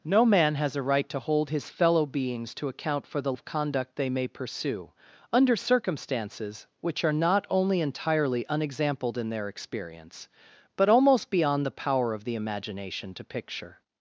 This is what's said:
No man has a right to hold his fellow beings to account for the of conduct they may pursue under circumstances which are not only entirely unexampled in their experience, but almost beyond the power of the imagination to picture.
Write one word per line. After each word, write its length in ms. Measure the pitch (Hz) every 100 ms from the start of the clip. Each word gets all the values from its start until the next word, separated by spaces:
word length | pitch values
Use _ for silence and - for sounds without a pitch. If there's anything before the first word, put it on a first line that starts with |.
No 220 | 156 202
man 300 | 240 196 151
has 200 | 147 147
a 60 | 143
right 260 | 127 139 -
to 100 | 139
hold 320 | 147 151 151
his 180 | 147 -
fellow 380 | - 170 170 147
beings 480 | 139 127 120 117
to 120 | - 143
account 380 | - 156 147
for 160 | - 147
the 120 | 131
of 120 | 127
conduct 540 | - 156 151 139 131 -
they 120 | 135
may 180 | 131 127
pursue 680 | - 127 - 151 104 85 _ - - _
under 240 | 247 262 233
circumstances 1080 | - 247 196 151 - 123 104 - 104 107 - _
which 240 | 175 160
are 80 | 160
not 340 | 151 165 196 -
only 320 | 190 190 185
entirely 640 | 151 - - 156 143 123 113
unexampled 720 | 151 151 131 147 135 123 113
in 120 | 113
their 200 | 113 101
experience, 800 | - - 117 85 82 80 - - _ - - _ -
but 100 | 196
almost 420 | 233 269 254 -
beyond 360 | 185 147 143
the 60 | 139
power 420 | - 147 135 120
of 100 | 107
the 120 | 107
imagination 760 | 113 107 104 98 98 98 - 95
to 120 | 92
picture. 560 | 113 123 - - 87 92 _ _